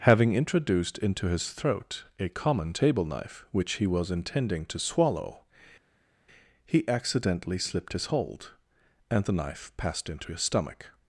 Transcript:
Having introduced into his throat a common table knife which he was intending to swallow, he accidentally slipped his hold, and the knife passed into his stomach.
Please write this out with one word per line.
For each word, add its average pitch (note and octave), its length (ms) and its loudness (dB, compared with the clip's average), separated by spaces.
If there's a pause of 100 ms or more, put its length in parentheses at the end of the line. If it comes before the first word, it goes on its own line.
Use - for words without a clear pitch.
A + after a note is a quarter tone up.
Having A#2 320 8
introduced G#2+ 640 2
into G2 300 0
his E2+ 260 0
throat - 520 -4 (140)
a F#2+ 80 -2
common F2 460 0
table B2 320 2
knife - 460 -8
which F#2 220 0
he G#2+ 120 2
was F2 240 2
intending F2 560 -2
to - 140 -8
swallow, - 640 0 (1200)
he - 240 2
accidentally F#2 680 0
slipped - 360 -4
his F2+ 140 -4
hold, G#2 440 -4 (580)
and G2 140 2
the G2+ 100 0
knife D2+ 440 -4
passed - 340 -6
into D#2+ 220 -10
his D#2+ 100 -6
stomach. - 480 -4 (180)